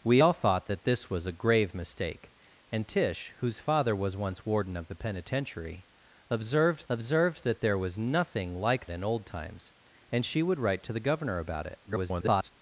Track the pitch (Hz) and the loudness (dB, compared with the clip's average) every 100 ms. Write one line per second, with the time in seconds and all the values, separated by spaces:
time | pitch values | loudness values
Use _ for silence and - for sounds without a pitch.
0 | 117 127 160 165 107 92 - 98 - 123 | 6 6 6 4 2 2 0 -2 0 0
1 | - 92 87 85 113 113 98 90 85 - | -2 -4 -4 0 4 4 4 -2 -8 -4
2 | 85 - - _ - - _ 110 110 196 | -6 -6 -16 _ -20 -20 _ -4 -2 2
3 | 123 82 - - 123 - - 151 120 101 | 2 0 -10 -4 -4 -2 0 2 2 2
4 | 98 92 98 92 113 107 92 87 82 95 | 0 0 -4 -4 0 0 0 -4 -6 -6
5 | 113 95 - 131 139 - 80 87 - _ | -4 -6 -4 -4 -4 -8 -10 -10 -16 _
6 | - - _ 117 110 151 165 156 - 117 | -20 -20 _ -4 0 2 2 2 -4 -4
7 | 117 156 175 156 123 110 110 98 92 92 | 0 2 2 0 -2 0 2 2 0 -2
8 | 117 156 170 107 90 90 107 127 - 87 | 0 0 0 -4 -4 -2 0 0 -2 -6
9 | 101 117 98 82 80 90 - _ - - | -2 -4 -6 -10 -10 -14 -18 _ -20 -20
10 | - 120 117 160 170 170 113 95 - 113 | -4 -4 -2 -2 0 0 0 0 -2 -4
11 | 123 156 143 90 82 78 76 - - 98 | -2 -2 -2 -4 -4 -6 -6 -12 -6 -4
12 | 90 90 113 101 - _ | 0 0 2 2 0 _